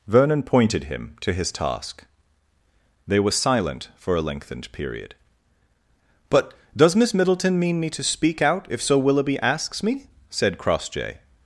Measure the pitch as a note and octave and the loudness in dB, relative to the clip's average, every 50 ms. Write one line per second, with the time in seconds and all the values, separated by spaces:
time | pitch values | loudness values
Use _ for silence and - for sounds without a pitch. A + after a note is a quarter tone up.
0 | _ - G2 B2 C#3 D3 D3+ D3 B2+ - - B2 A#2 G#2 - E2 C#2+ C#2+ C2+ A#1+ | _ 4 6 6 6 6 2 0 0 2 4 4 4 4 0 -4 -6 -6 -10 -10
1 | A1+ - - _ - G#2 F2 F2 E2+ - - - D#2+ C#2 A#1+ G#1+ - - - - | -10 -14 -14 _ -4 -4 -2 -2 -4 -6 -4 -4 -4 -4 -4 -4 -10 -14 -16 -18
2 | - _ _ _ _ _ _ _ _ _ _ _ _ _ _ _ _ _ _ _ | -20 _ _ _ _ _ _ _ _ _ _ _ _ _ _ _ _ _ _ _
3 | _ - G2 G#2 G2+ G#2 - - - C3+ B2+ A#2+ F#2 D2 C2 B1 - - _ _ | _ 0 0 2 2 2 0 0 0 0 0 0 0 -2 -6 -8 -14 -18 _ _
4 | - F#2+ F2+ E2 D#2 D#2 C#2+ C#2+ - - - A#1+ - - - - D2+ C2 A#1 A1 | -4 -2 0 0 0 -2 -6 -8 -10 -12 -12 -12 -12 -14 -10 -8 -8 -8 -8 -10
5 | G1+ - - _ _ _ _ _ _ _ _ _ _ _ _ _ _ _ _ _ | -12 -16 -20 _ _ _ _ _ _ _ _ _ _ _ _ _ _ _ _ _
6 | _ _ _ _ _ _ - C#3 - - - _ _ _ _ A2 D3+ E3+ E3+ A3 | _ _ _ _ _ _ 2 2 2 0 -16 _ _ _ _ 4 4 4 6 4
7 | A#3+ A3+ - F#3 F#3 F#3 F#3 F3+ - F#3 F#3 F3+ F3 F3 E3+ E3 D#3+ D#3 - - | 2 2 2 2 2 2 2 0 0 0 0 0 0 0 -2 -2 -4 -6 -8 -6
8 | - - - - - D#3+ D#3+ - D3+ C#3+ E3 F#3+ - - - A#2 - - C#3+ C#3 | -6 -6 -4 0 0 0 0 2 0 0 0 0 -4 -8 -8 -6 0 2 2 4
9 | C3 C#3 C#3 C#3+ C#3 C#3+ C#3 - - A#2+ C#3+ D#3 - - - - G3 G#3+ C4+ C4+ | 4 2 2 2 0 -2 -4 0 0 -2 -2 -2 -6 -10 -8 -4 -2 -2 -2 -4
10 | - _ _ _ _ _ - - A#2 G2+ F2 - - F#2+ E2+ D#2 - - - C#2+ | -8 _ _ _ _ _ -4 -2 -2 -2 -2 -2 -2 -2 0 0 -2 -8 -8 -8
11 | A#1 G#1+ - - _ _ _ _ _ | -8 -8 -12 -16 _ _ _ _ _